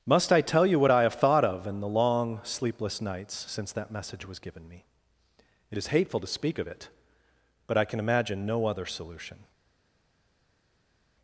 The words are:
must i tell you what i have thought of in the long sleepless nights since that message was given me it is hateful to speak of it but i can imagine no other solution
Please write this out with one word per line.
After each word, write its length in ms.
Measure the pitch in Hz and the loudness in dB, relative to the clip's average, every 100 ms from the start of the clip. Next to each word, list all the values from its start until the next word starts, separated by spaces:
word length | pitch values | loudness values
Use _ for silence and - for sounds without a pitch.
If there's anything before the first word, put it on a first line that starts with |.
| - | 4
must 260 | 160 - | 2 6
i 80 | 170 | 4
tell 240 | 147 160 | 4 2
you 140 | 190 165 | 4 6
what 120 | 139 | 6
i 120 | 123 | 6
have 140 | 117 - | 4 4
thought 280 | 139 151 | 4 6
of 240 | 117 92 98 | 4 0 -6
in 140 | 101 | -6
the 60 | 101 | -2
long 520 | 107 120 120 117 110 | 2 2 2 0 -6
sleepless 580 | - - 123 - 104 - | -10 -4 -4 -2 -6 -4
nights 440 | 107 92 101 - - | -6 -6 -10 -12 -10
since 240 | - 98 | -8 -6
that 180 | - 104 | -8 -8
message 340 | 107 - 98 95 | -10 -10 -14 -14
was 140 | 92 | -12
given 300 | 92 85 82 | -14 -16 -20
me 160 | 87 _ _ _ _ _ _ _ _ _ | -20 _ _ _ _ _ _ _ _ _
it 60 | 104 | -8
is 120 | - | 0
hateful 320 | 151 185 110 | 2 2 -2
to 60 | 95 | -4
speak 300 | - 147 - | -4 -4 -4
of 100 | 82 | -8
it 240 | 85 - _ _ _ _ _ _ _ - | -10 -18 _ _ _ _ _ _ _ 0
but 120 | 110 | 0
i 80 | 104 | 2
can 120 | 113 | -2
imagine 460 | 107 120 110 98 | 0 0 0 -4
no 220 | 101 117 110 | -2 0 0
other 180 | 92 | -2
solution 640 | 90 - 82 85 - 92 - _ _ _ _ _ _ _ _ _ _ _ _ _ _ _ _ _ | -8 -10 -12 -12 -16 -18 -20 _ _ _ _ _ _ _ _ _ _ _ _ _ _ _ _ _